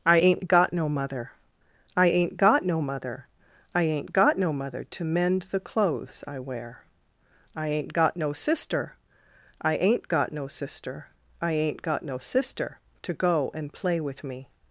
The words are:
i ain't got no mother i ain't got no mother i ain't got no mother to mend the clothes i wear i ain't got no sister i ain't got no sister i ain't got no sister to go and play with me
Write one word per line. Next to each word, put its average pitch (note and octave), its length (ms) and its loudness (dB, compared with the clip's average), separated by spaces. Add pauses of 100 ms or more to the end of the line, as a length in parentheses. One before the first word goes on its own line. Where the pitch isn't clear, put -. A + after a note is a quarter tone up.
i E3+ 120 6
ain't F3+ 320 4
got F3+ 260 4
no E3 160 0
mother C#3 440 -4 (640)
i F#3 100 6
ain't F3 300 2
got G#3+ 280 4
no E3 160 0
mother C3+ 460 -6 (480)
i F3 80 2
ain't D#3 300 0
got G3+ 260 4
no F3 140 0
mother C3+ 320 -6
to - 180 -10
mend F3 480 0
the F#3+ 80 -2
clothes F3+ 640 -2
i C#3+ 140 -8
wear A#2+ 460 -8 (720)
i D#3 100 -4
ain't D3+ 260 -2
got E3 240 2
no D3+ 160 -2
sister D#3 640 -2 (680)
i D#3 160 0
ain't G#3 300 2
got D3 240 0
no D3 160 -6
sister C#3+ 600 -10 (340)
i E3+ 120 0
ain't D#3 280 -2
got - 220 -4
no C3 160 -6
sister - 600 -4 (220)
to E3+ 140 -6
go E3 400 0
and D3 180 -8
play F3 260 -2
with C#3+ 240 -6
me C3 260 -8 (220)